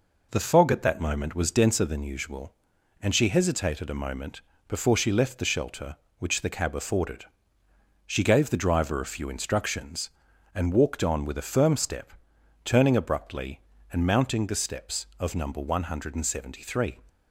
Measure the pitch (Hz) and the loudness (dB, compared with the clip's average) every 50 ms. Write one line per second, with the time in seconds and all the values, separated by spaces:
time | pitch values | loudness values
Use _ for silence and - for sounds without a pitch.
0 | _ _ _ _ _ _ - 110 - - - 170 175 127 - - - 87 - 85 | _ _ _ _ _ _ -2 -2 0 6 6 6 6 6 2 2 2 0 0 0
1 | 82 76 73 71 73 78 - 87 85 80 - 120 113 110 - - 85 76 78 71 | -2 -2 -2 -2 -4 -4 -2 -2 -2 2 4 4 4 4 4 2 0 -2 -2 -6
2 | 71 69 67 65 - - 69 67 69 - _ _ _ _ _ _ _ _ _ _ | -6 -8 -8 -8 -10 -10 -10 -12 -12 -14 _ _ _ _ _ _ _ _ _ _
3 | - 104 98 - 123 101 98 175 180 180 - - 98 85 73 - 87 - 73 69 | -4 0 2 2 2 4 4 2 2 2 -2 -2 -2 -2 -2 -2 -6 -6 -6 -4
4 | 69 67 65 65 69 82 - - _ _ _ _ _ - 107 - - 127 117 - | -4 -4 -6 -6 -8 -10 -12 -14 _ _ _ _ _ -8 -8 0 2 2 4 4
5 | - 117 101 110 127 127 - - 90 - - - 67 62 - - 69 69 76 _ | 2 2 2 2 0 0 -2 -6 -4 -2 -2 -2 -4 -8 -10 -12 -12 -12 -14 _
6 | _ _ _ _ 92 87 - - - 90 - - 90 78 71 71 - - 107 95 | _ _ _ _ -6 -4 -4 -2 -4 -6 -2 -2 -2 -2 -2 -6 -4 -2 0 0
7 | 80 52 - - - - _ _ _ _ _ _ _ _ _ _ _ _ _ _ | 0 -2 -6 -12 -16 -20 _ _ _ _ _ _ _ _ _ _ _ _ _ _
8 | _ - - 117 92 - 107 135 151 - - 90 98 90 85 82 80 - 78 67 | _ -4 -2 0 4 6 6 6 6 2 0 0 2 4 4 4 2 2 -2 -4
9 | 65 - - - 73 67 65 - - - 104 104 - - - - 67 71 85 - | -4 -6 -8 -8 -8 -8 -6 -8 -4 -2 -2 -2 0 -2 -6 -6 -8 -10 -10 -10
10 | - - _ _ _ _ _ _ _ _ _ 95 87 87 90 113 143 143 - - | -10 -10 _ _ _ _ _ _ _ _ _ -2 0 4 6 4 4 4 2 -2
11 | 98 85 80 76 73 73 73 73 - - - 131 143 160 151 - - - 69 62 | 0 0 2 0 -2 -4 -6 -6 -8 -2 2 4 4 4 2 0 -2 -6 -6 -10
12 | - _ - - _ _ _ _ _ _ _ _ _ - - 120 135 139 127 110 | -10 _ -20 -20 _ _ _ _ _ _ _ _ _ 2 4 4 6 6 4 2
13 | 87 - 76 67 - - - 69 65 67 69 _ _ _ _ _ - - - 87 | 2 0 -2 -2 -2 -8 -8 -8 -8 -8 -10 _ _ _ _ _ -16 -4 0 0
14 | 85 90 98 123 131 - - 113 107 95 107 - - - - - - - - - | 2 4 4 2 2 2 0 -2 0 0 -2 -4 -4 -6 -8 -10 -10 -8 -10 -10
15 | - - - - 92 85 - 85 76 71 69 73 69 71 82 90 87 82 80 73 | -10 -12 -8 -6 -4 -4 -2 -2 -4 -4 -6 -6 -4 -2 -2 -2 -2 -4 -6 -8
16 | - 78 - 82 78 - - 67 65 65 - - - - - 123 120 80 - - | -8 -6 -6 -4 -4 -2 -4 -6 -8 -10 -14 -14 -14 -6 -2 -2 -2 -2 -4 -10
17 | - _ _ _ _ _ | -20 _ _ _ _ _